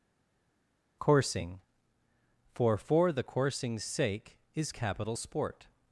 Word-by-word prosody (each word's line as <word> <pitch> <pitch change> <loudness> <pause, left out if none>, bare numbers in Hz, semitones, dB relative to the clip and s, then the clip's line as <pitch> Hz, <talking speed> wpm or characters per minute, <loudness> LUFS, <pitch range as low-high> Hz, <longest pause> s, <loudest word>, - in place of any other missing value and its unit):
Coursing 95 -11 +3 0.9
for 115 -3 +3
for 170 - +4
the 120 -4 -1
coursing's 125 -5 -2
sake 100 +2 -2 0.2
is 155 -1 -2
capital 115 -2 -4
sport. - - -5
120 Hz, 90 wpm, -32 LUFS, 105-140 Hz, 0.9 s, for